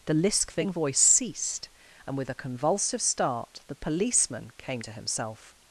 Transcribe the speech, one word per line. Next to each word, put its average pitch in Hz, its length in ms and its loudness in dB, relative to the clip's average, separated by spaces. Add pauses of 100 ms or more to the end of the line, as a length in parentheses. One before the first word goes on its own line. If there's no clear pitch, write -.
The 160 80 2
lisping 170 580 2
voice 156 280 0
ceased, - 680 2 (380)
and, 139 100 -4
with 135 120 -4
a 127 40 -6
convulsive 151 680 0
start, - 640 0
the 143 80 -8
policeman 151 800 0
came 127 240 -6
to 113 100 -10
himself. 110 680 -8 (140)